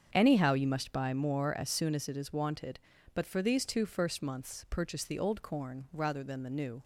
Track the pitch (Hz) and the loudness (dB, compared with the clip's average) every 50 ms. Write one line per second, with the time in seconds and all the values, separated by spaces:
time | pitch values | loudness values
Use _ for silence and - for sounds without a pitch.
0 | _ - - 185 220 269 277 202 170 139 135 135 139 135 135 131 - - - 135 | _ 0 4 6 8 8 8 8 8 6 6 4 2 2 2 0 -2 -4 -2 -2
1 | 131 131 131 135 143 147 139 139 139 147 - - - - - - 170 160 151 147 | 0 0 0 0 0 0 2 2 0 0 0 -2 -4 -2 -2 0 0 0 0 0
2 | - - 135 139 139 - - 147 147 151 156 - - 131 127 - _ - - - | -2 -4 -6 -6 -6 -4 -2 -2 -2 -2 -2 -4 -6 -10 -10 -12 _ -20 -20 -20
3 | _ - _ 262 254 - - 190 190 226 247 269 - - - 233 220 - - - | _ -6 _ -4 -4 0 -2 0 2 2 2 2 0 0 0 0 -2 0 0 -2
4 | 175 165 - - 156 139 131 131 131 - - - - - - 180 170 - - 147 | 0 0 -2 -4 -4 -4 -6 -6 -8 -10 -12 -12 -8 -6 -4 -4 -2 -4 -4 -8
5 | - - 151 - 170 196 220 208 - - 165 147 135 127 127 135 135 - - 156 | -6 -6 -4 -2 0 0 -2 -2 -6 -6 -6 -6 -6 -6 -8 -12 -12 -10 -4 -2
6 | 156 151 147 139 135 131 135 131 131 127 131 147 147 127 113 135 - | -2 -2 -2 -4 -6 -6 -6 -6 -6 -4 -4 -4 -4 -4 -6 -10 -12